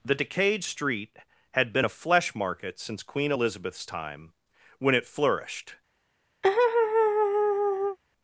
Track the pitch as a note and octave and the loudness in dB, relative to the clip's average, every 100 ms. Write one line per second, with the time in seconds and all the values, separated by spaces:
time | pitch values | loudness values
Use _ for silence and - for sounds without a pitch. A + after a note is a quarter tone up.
0 | A#2 C#3 C#3 F3+ G3 G#3+ - - C#3+ A2 | -2 -2 -2 0 0 0 -6 -4 -4 -4
1 | A2 - - _ _ C3 B2 B2+ - - | -8 -18 -20 _ _ -2 0 2 0 -2
2 | E3 F3 - A2 F#2+ F2 F#2+ - - G#2+ | 2 2 2 -2 -4 -2 -10 -10 -12 -10
3 | - C#3 D3 C#3 A#2 F#2+ F2+ - - F2 | -6 -4 0 0 0 -2 -10 -10 -10 -8
4 | D#2 D2 D#2+ _ _ _ _ _ C3+ B2 | -10 -12 -18 _ _ _ _ _ 2 2
5 | - - C#3+ F#2 - - - - _ _ | 0 0 2 2 -4 -14 -14 -20 _ _
6 | _ _ _ _ F#4+ G#4 A#4+ A#4 A4 A4 | _ _ _ _ 0 4 4 4 2 2
7 | G#4+ G#4 G#4 G4+ G#4 G4+ G4+ G4 G4 F#4+ | 2 2 2 2 0 0 0 0 -4 -6
8 | _ _ | _ _